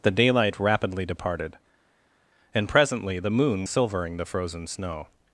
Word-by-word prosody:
The 105 - +5
daylight 115 0 +4
rapidly 100 -2 +1
departed; - - -6 0.9
and 105 -1 0
presently 120 -11 +3
the 105 +3 -3
moon 110 -6 +2
silvering 95 -8 -1
the 85 - -4
frozen 85 -2 -6
snow. 85 -7 -8
100 Hz, 135 wpm, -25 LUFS, 90-115 Hz, 0.9 s, The